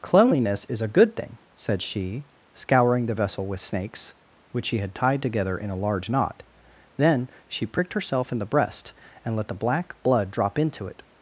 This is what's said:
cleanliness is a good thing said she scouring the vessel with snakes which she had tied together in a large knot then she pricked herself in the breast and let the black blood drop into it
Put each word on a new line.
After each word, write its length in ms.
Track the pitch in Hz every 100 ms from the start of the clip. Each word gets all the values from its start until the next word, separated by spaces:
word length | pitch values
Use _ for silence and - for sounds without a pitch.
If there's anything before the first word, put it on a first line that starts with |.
cleanliness 640 | - 180 240 151 110 101
is 160 | - 110
a 60 | 110
good 280 | 151 214
thing 220 | - - 117 _
said 260 | - - 98
she 440 | - 104 92 117 147 _ _
scouring 500 | - - 131 123 123
the 100 | 117
vessel 320 | 107 101 - 98
with 140 | 92
snakes 540 | - 98 101 - - - _ _ _
which 140 | 123
she 140 | - 110
had 160 | 98
tied 260 | - 127 139
together 360 | 135 110 92 92
in 140 | 104
a 60 | 95
large 320 | 104 98 92
knot 340 | 131 107 - - _ - - _ -
then 320 | 151 135 127 - _
she 180 | - 110
pricked 260 | - 180
herself 400 | 208 - 131 127
in 60 | 117
the 80 | 107
breast 480 | 147 117 - - - - - 120
and 100 | 110
let 120 | 104
the 60 |
black 480 | 95 113 147 180 -
blood 280 | 127 123 98
drop 280 | 110 101 -
into 280 | 156 -
it 180 | 95 - - _